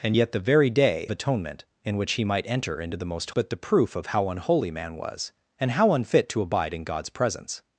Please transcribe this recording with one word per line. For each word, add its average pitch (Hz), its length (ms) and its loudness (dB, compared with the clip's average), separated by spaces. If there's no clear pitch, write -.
And 110 140 4
yet 117 160 4
the 107 80 0
very 135 300 4
Day 104 400 2
Atonement, 98 540 -4
in 101 120 -2
which 101 160 -2
he 117 120 0
might 101 240 0
enter 104 320 -4
into 85 160 -6
the 90 80 -6
Most 85 260 -6
But - 200 -2
the 104 60 -4
proof 143 400 2
of 87 120 -6
how 98 220 0
unholy 92 420 0
man 80 240 -8
was, - 360 -10
and 127 120 0
how 196 200 4
unfit 123 380 2
to 110 120 -2
abide 87 320 0
in 80 100 -8
God's 78 260 -6
Presence. - 520 -4